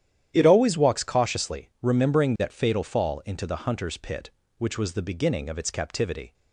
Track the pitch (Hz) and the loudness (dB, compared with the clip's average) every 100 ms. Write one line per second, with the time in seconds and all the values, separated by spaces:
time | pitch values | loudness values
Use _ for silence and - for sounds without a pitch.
0 | _ _ _ 170 156 196 247 165 139 110 | _ _ _ 4 8 8 6 4 2 2
1 | - 127 120 - - 73 - _ 120 123 | 0 0 0 -2 -6 -10 -12 _ 0 2
2 | 135 147 139 113 98 - 120 104 - 120 | 4 2 2 0 -2 0 0 0 -2 -2
3 | 85 73 - 92 87 87 - 113 87 - | -2 -4 -8 -8 -6 -4 -4 -4 -6 -8
4 | - 80 - _ _ _ 117 - 101 101 | -8 -10 -10 _ _ _ -6 -2 -4 -4
5 | 90 87 165 95 71 80 - - 78 - | -6 -2 -2 -2 -6 -6 -6 -6 -6 -4
6 | 104 73 67 _ _ | -4 -4 -12 _ _